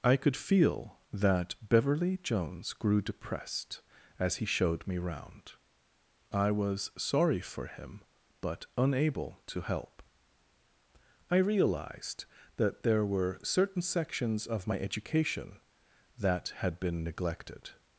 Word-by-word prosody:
I 125 +1 +7
could 135 0 +2
feel 175 +1 +3
that 95 -3 +2
Beverly 140 - +4
Jones 110 - -3
grew 105 -1 +2
depressed - - -6 0.4
as 90 -1 +1
he 110 - -3
showed 85 -5 +1
me 90 -2 -2
round. 85 -4 -8 0.8
I 100 0 +3
was 100 -1 0
sorry - - +3
for - - -8
him, - - -13 0.4
but - - -5
unable 135 +3 +1
to - - -5
help. - - -5 1.3
I 180 - +5
realized 200 +1 +1 0.3
that - - 0
there 110 -2 +4
were 95 -2 0
certain 190 -1 +2
sections 135 -11 -1
of 110 -5 -4
my - - 0
education 110 +11 -1 0.6
that 90 -3 +1
had 90 -2 -2
been 85 -3 -2
neglected. 85 0 -6
105 Hz, 120 wpm, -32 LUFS, 90-145 Hz, 1.3 s, I